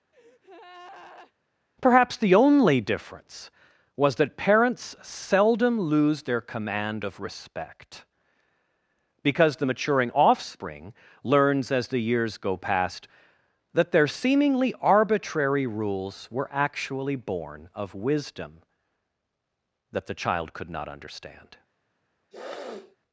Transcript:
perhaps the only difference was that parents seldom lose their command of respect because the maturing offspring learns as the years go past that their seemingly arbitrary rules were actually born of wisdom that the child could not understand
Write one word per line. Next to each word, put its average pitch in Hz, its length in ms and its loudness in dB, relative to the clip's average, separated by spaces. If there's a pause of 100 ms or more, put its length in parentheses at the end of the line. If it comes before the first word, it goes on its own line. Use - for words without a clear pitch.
(1800)
perhaps 247 360 4
the 180 180 6
only 233 460 6
difference - 680 -8 (440)
was 139 220 2
that 147 200 0
parents 220 640 2
seldom 226 760 2
lose 151 440 2
their 120 180 -2
command 107 640 -4
of 98 160 -8
respect - 840 -12 (1200)
because 147 340 2
the 143 100 -2
maturing 131 480 0
offspring 104 840 -2 (300)
learns 139 480 2
as 123 160 -2
the 131 120 -2
years 117 380 -2
go 95 180 -4
past 92 520 -4 (680)
that 165 180 0
their 151 160 4
seemingly 262 720 0
arbitrary 160 880 2
rules 101 640 -6
were 127 180 -6
actually 139 680 -4
born 82 580 -8
of 101 200 -8
wisdom 98 680 -6 (1300)
that 101 140 -6
the 101 80 -10
child 85 400 -4
could 85 160 -12
not 73 180 -8
understand - 680 -18 (1500)